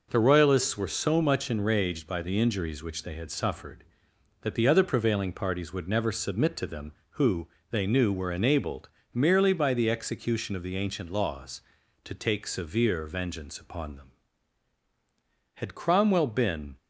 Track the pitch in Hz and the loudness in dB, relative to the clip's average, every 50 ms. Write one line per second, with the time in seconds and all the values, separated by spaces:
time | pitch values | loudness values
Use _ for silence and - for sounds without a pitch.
0 | _ _ - 120 110 131 143 151 151 143 139 127 - - - 101 98 - - - | _ _ 0 4 6 8 8 8 8 6 6 4 2 0 -4 -4 -6 -4 -4 -2
1 | - 151 156 165 160 147 139 131 - - 120 107 101 107 113 104 95 90 87 82 | 0 2 2 2 4 2 2 0 0 -2 -2 0 2 2 2 2 2 0 -2 -6
2 | - - 92 87 85 90 95 104 117 120 101 98 85 80 78 76 85 85 78 - | -6 -6 -6 -4 -2 0 0 2 2 2 2 0 -2 -4 -4 -6 -8 -8 -8 -8
3 | - 87 78 78 82 78 - - - 104 90 - - 73 - - - _ _ _ | -8 -8 -8 -8 -8 -8 -6 -2 -2 -2 -2 -4 -12 -16 -16 -18 -20 _ _ _
4 | _ _ _ _ _ _ _ _ - 110 - - 113 127 160 185 180 - - 120 | _ _ _ _ _ _ _ _ -6 -4 0 2 4 4 4 4 4 2 0 2
5 | 107 110 107 101 98 92 87 - 101 95 90 90 87 82 - 92 80 87 104 113 | 2 2 2 2 -2 -4 -4 -4 -2 -2 -2 -2 -6 -6 -6 -6 -4 0 -2 0
6 | 110 113 107 - - 101 90 101 139 165 165 - 95 85 82 73 73 78 - _ | 0 -2 -4 -2 -4 -4 0 0 0 0 0 -4 -6 -6 -6 -10 -10 -12 -14 _
7 | _ _ _ - 143 120 92 85 82 _ _ _ _ _ - 107 95 98 113 135 | _ _ _ 2 2 2 2 0 -4 _ _ _ _ _ -4 -2 0 2 2 4
8 | 123 104 98 92 92 90 87 90 104 131 147 143 - 82 69 64 - - _ _ | 4 2 2 0 -2 -2 -2 0 2 2 2 2 0 -2 -6 -6 -12 -18 _ _
9 | _ _ _ 120 135 170 185 196 196 196 190 156 151 139 127 120 117 110 117 113 | _ _ _ 0 2 2 4 4 2 2 2 0 0 0 2 2 2 0 0 -2
10 | - - 117 - - 120 117 110 - - 101 92 87 92 92 95 101 95 - - | -4 -8 -8 -4 -2 -2 -2 -2 -2 -4 -6 -6 -4 -4 -4 -2 -4 -4 -4 -6
11 | 95 82 90 104 101 80 69 69 67 67 - - _ _ _ _ _ _ _ _ | -8 -4 -2 0 0 0 -2 -6 -12 -14 -16 -16 _ _ _ _ _ _ _ _
12 | _ - 95 - - 117 107 101 - - - - 87 78 85 113 120 110 92 80 | _ -12 -12 -2 0 0 0 0 -4 -8 -6 -6 -6 -2 0 2 2 2 2 0
13 | 78 78 78 92 90 90 82 82 73 76 - - - _ - 87 78 76 71 69 | -4 -6 -4 -4 -4 -4 -6 -8 -12 -12 -14 -16 -16 _ -8 -8 -8 -8 -10 -14
14 | 69 67 _ _ _ _ _ _ _ _ _ _ _ _ _ _ _ _ _ _ | -18 -20 _ _ _ _ _ _ _ _ _ _ _ _ _ _ _ _ _ _
15 | _ _ _ _ _ _ _ _ _ _ _ - 117 104 - - - - 175 196 | _ _ _ _ _ _ _ _ _ _ _ -8 -8 -8 -8 -4 2 2 4 4
16 | 214 208 190 175 156 123 104 131 120 98 85 78 73 71 67 _ _ | 6 4 4 4 2 2 2 2 2 2 0 -2 -6 -10 -12 _ _